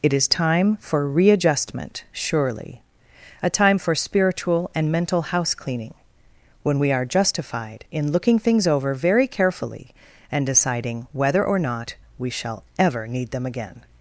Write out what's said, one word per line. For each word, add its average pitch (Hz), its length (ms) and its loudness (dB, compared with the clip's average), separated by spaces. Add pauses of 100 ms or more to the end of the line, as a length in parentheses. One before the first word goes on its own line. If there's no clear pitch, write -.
It 143 100 4
is 139 140 0
time 180 540 2
for 143 260 -2
readjustment 165 1040 2
surely, 131 720 -4 (600)
a 180 80 0
time 202 280 4
for 165 180 0
spiritual 180 760 0
and 156 200 0
mental 170 300 0
house 175 320 -2
cleaning, 120 400 -8 (680)
when 143 160 2
we 139 140 2
are 127 120 0
justified 123 880 -2
in 147 200 -2
looking 202 260 4
things 220 300 2
over 139 260 2
very 180 320 2
carefully 180 640 -2 (440)
and 139 140 0
deciding 120 680 -2
whether 139 300 2
or 196 140 0
not 120 380 -4 (240)
we 123 100 -4
shall 113 340 -8 (140)
ever 120 300 0
need 123 240 -4
them 127 160 -4
again. 120 340 -8 (200)